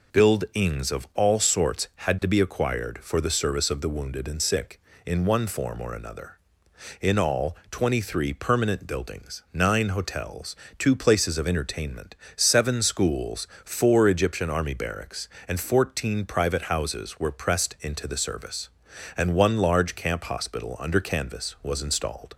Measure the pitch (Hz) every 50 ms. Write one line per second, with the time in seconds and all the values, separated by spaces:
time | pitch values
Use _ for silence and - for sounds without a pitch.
0 | _ _ - 104 104 107 110 104 95 - _ 107 101 87 76 69 67 67 73 65
1 | 65 - _ - 104 104 107 107 - - - 101 85 65 57 - - - _ -
2 | - - 92 95 - 95 104 101 95 - - - 80 65 62 58 60 60 60 -
3 | - - - 82 76 78 73 - - 73 69 71 - - 76 71 76 80 73 73
4 | 71 67 67 67 67 73 76 76 - - 98 76 - - - _ _ _ - -
5 | _ - 87 87 90 98 110 117 117 101 - 78 65 58 58 58 60 60 58 57
6 | 57 57 53 - - - - _ _ _ _ _ _ _ _ _ - - - -
7 | - 92 101 104 90 76 69 64 71 78 90 - _ - - - 120 123 123 120
8 | 101 - - 87 73 71 71 _ - - 120 120 117 107 98 - - 87 73 65
9 | 62 - 50 50 - - - - _ _ - 80 90 98 107 110 110 101 95 98
10 | 82 - - - 52 52 - - - - - - - - - _ - 277 262 -
11 | - 120 113 104 - - 80 80 73 85 90 82 71 - - 80 78 71 64 55
12 | - - - _ - - - - - - - 117 113 127 123 120 110 - - -
13 | 98 82 71 64 62 57 55 - - _ - - - - - - 127 120 120 117
14 | 110 104 92 82 95 90 - - 90 82 76 82 78 71 65 60 58 58 52 50
15 | - - - - - _ - - - - 90 90 - - 120 127 131 - _ -
16 | - 113 104 104 98 - - 90 87 85 90 85 - - 85 80 76 69 - 60
17 | 50 - - _ 80 78 71 - - - 87 85 - - - _ - 76 73 -
18 | - 65 67 - - - - - - - - - - - _ _ _ _ - -
19 | - - - - 87 90 85 87 101 107 113 110 95 85 87 90 90 87 - -
20 | - 82 85 82 - - 64 58 - - - 57 55 58 62 - 65 82 85 98
21 | - - 92 78 69 - - 58 - - - _ - 71 71 67 76 73 - -
22 | - 53 - - - - -